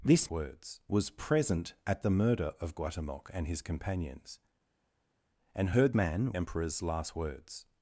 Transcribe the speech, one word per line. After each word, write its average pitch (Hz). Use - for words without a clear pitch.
This 160
words -
was 104
present 120
at 98
the 107
murder 95
of 82
Guatemoc 76
and 85
his 80
companions, 82
and 95
heard 127
man 104
Emperor's 82
last 80
words. 78